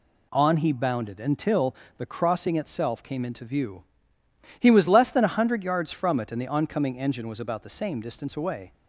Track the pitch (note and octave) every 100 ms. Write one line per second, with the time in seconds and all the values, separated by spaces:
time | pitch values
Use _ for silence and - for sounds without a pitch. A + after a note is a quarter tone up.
0 | _ _ _ C3+ D3 D#3+ D#3 B2+ B2+ B2
1 | G#2+ F#2+ B2 C#3+ G#3 G#3 C3 - - _
2 | B2 - E3+ F3 F#3 E3 C#3+ - D3 A2+
3 | - C3+ B2 A#2 A2+ C#3+ A#2+ F#2 _ _
4 | _ _ _ _ - - B3 A3 F3 G#3
5 | B3+ C4+ G#3 - A#3 A#3 F3+ F3+ D#3+ -
6 | F#3 C#3 G#2+ A#2 B2+ D3 D#3 D3+ C#3 B2+
7 | C#3 B2 A2+ G#2+ A#2+ A2 G#2 - G#3+ B2+
8 | A2+ - C#3+ - F3 A#2+ F#2 _